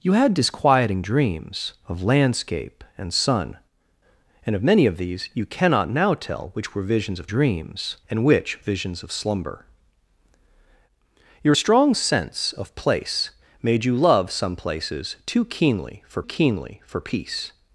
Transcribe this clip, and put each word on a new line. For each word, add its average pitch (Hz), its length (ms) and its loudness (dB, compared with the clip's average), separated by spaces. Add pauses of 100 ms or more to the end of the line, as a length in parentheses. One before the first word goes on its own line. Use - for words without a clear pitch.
You 185 100 4
had 240 200 4
disquieting 127 680 2
dreams 101 680 -2 (140)
of 87 140 -6
landscape 113 840 0 (140)
and 87 160 -8
sun, 95 440 0 (880)
and 110 100 0
of 98 80 -2
many 170 240 6
of 87 100 0
these 90 380 -6
you 113 100 -2
cannot 139 460 2
now 170 240 0
tell - 380 -10
which - 200 -8
were 101 80 -4
visions 101 380 -2
of 87 80 -14
dreams 107 720 -2 (140)
and 110 140 -2
which 135 320 2
visions 95 480 -6
of 85 80 -12
slumber. - 540 -6 (1800)
Your 147 100 6
strong 240 420 4
sense - 600 -2
of - 220 -10
place - 560 -2 (300)
made 117 220 2
you 123 100 2
love 123 380 4
some 90 240 -2
places 80 680 -8
too 240 180 0
keenly 107 640 0
for - 140 -6
keenly 104 640 -2
for - 140 -8
peace. - 540 -6 (220)